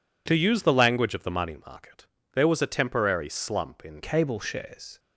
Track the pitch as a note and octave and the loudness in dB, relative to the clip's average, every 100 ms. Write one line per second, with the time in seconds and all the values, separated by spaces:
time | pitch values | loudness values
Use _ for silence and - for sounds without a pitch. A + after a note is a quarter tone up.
0 | _ _ - E3 F#3 A3+ E3 C3 A#2+ A#2+ | _ _ 0 2 4 4 4 6 4 4
1 | A2+ G2 F#2+ F2+ E2+ D2 - C2+ - - | 0 -2 -4 -4 -4 -8 -16 -20 -20 -20
2 | _ _ _ - D#3 D#3+ C#3+ - C3 B2 | _ _ _ 2 2 2 -2 -2 -2 2
3 | G#2 F2+ D2+ - - G2+ E2+ - D#2 D2+ | 2 0 -4 -10 -4 -4 -4 -10 -18 -14
4 | - D#3 D3+ G#2+ - - - - - - | -2 0 0 -4 -6 -8 -12 -16 -20 -20
5 | _ | _